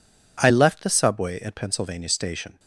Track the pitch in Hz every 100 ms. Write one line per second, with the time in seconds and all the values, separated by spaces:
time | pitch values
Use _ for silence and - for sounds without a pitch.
0 | _ _ _ - 131 120 151 - 190 -
1 | 117 104 90 90 107 - 101 - 95 87
2 | 82 - 92 82 - _